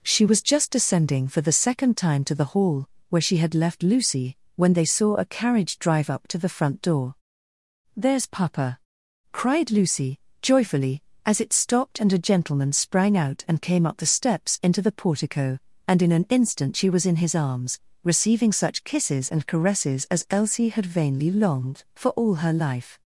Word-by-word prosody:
She 215 - +5
was 215 0 +5
just 295 +1 +2
descending 155 - +1
for 150 +4 -2
the 160 +1 0
second 245 - +3
time 150 -6 0
to 155 - -2
the 150 +5 -3
hall, 160 -9 0 0.2
where 170 -2 +1
she 180 +4 +2
had 165 +1 0
left 170 +2 -1
Lucy, 155 - +1 0.2
when 180 +1 +4
they 165 -2 +2
saw 210 +6 +3
a - - -1
carriage 225 -7 -1
drive 155 -4 0
up 135 - -6
to 185 - -4
the 185 +1 -3
front 155 -4 -3
door. 140 -6 -2 0.8
"There's 260 +2 +1
papa!" 140 -8 -4 0.5
cried 275 +3 0
Lucy, 155 -10 0 0.2
joyfully, 155 - +1 0.2
as 215 0 +2
it 225 - -4
stopped 250 0 +2
and 200 -3 +2
a 175 -3 -1
gentleman 150 -8 +1
sprang 190 +6 +2
out 145 -4 -3
and 160 -3 -1
came 175 -2 +1
up 155 - -5
the 160 - -6
steps 235 - +2
into 180 +3 +2
the 220 - +1
portico; 140 -6 -3 0.3
and 185 0 +3
in 170 -1 +4
an 170 +2 +2
instant 230 - +1
she 195 - +2
was 185 0 +1
in 175 -2 +2
his 170 0 0
arms, 130 -5 -3 0.2
receiving 215 +6 +3
such - - -1
kisses 150 - -1
and 155 -2 -4
caresses 160 -6 0
as 175 -2 0
Elsie 215 +4 +1
had 220 -2 -3
vainly 155 -3 -1
longed 145 -10 -1
for 255 - -1
all 225 -6 0
her 165 +1 -1
life. 145 -7 -4
175 Hz, 185 wpm, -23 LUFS, 145-210 Hz, 0.8 s, She